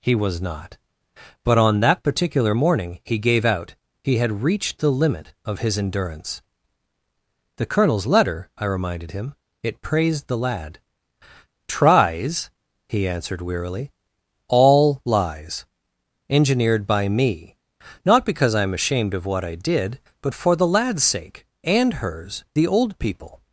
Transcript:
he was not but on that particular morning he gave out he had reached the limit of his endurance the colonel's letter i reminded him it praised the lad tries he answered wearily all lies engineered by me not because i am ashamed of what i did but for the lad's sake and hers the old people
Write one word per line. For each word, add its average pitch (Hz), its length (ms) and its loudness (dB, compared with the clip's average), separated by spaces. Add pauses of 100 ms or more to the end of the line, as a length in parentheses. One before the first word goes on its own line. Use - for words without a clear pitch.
he 123 140 0
was 98 260 -2
not 82 360 -10 (680)
but 117 140 4
on 107 200 4
that 131 220 2
particular 131 540 0
morning 113 480 -2
he 113 160 -2
gave 117 260 2
out 95 300 -2 (280)
he 131 140 0
had 113 240 -2
reached 190 380 -2
the 151 120 2
limit 127 540 -2
of 104 140 -6
his 107 180 -2
endurance 92 640 -4 (1160)
the 120 100 -4
colonel's 117 400 2
letter 117 500 0
i 110 100 -6
reminded 87 440 -4
him 110 240 -10 (260)
it 113 200 -6
praised 160 480 -2
the 123 80 -2
lad 101 420 -6 (880)
tries 135 840 2 (380)
he 98 220 -2
answered 87 320 -6
wearily 90 500 -6 (560)
all 139 580 6
lies 82 600 -2 (640)
engineered 123 580 2
by 101 220 0
me 104 480 -2 (480)
not 233 200 4
because 135 300 0
i 104 80 2
am 95 100 0
ashamed 104 400 -2
of 90 120 -6
what 92 180 -2
i 85 140 -8
did 113 420 -2 (220)
but 139 140 -4
for 175 200 0
the 170 120 2
lad's 202 360 0
sake - 420 -4 (200)
and 226 300 0
hers 90 500 -8 (120)
the 160 100 4
old 220 320 0
people - 420 -6 (120)